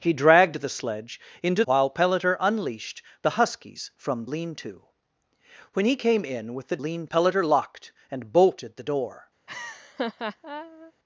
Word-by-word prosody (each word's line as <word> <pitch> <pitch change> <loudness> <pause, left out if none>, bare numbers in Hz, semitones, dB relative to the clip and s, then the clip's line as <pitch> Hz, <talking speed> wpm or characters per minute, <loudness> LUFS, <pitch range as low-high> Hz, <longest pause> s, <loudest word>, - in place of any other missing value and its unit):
He 170 - +2
dragged 160 +2 +7
the 140 - -5
sledge 115 -2 -7 0.2
into 180 +5 +2
while 135 -10 +3
Pelliter 180 +3 +1
unleashed 190 - -2 0.2
the - - +2
huskies - - -2
from 115 -1 -5
lean 160 +4 -7
to. 100 -10 -13 0.9
When 195 - 0
he 255 +5 +3
came 230 -4 +1
in 120 -3 -8
with 135 0 -11
the - - -1
lean 160 +3 -7
Pelliter 180 +4 +2
locked 155 - 0 0.2
and 125 -5 -10
bolted 155 - +3
the - - -14
door. 145 -2 -5
155 Hz, 140 wpm, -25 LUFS, 130-185 Hz, 0.9 s, dragged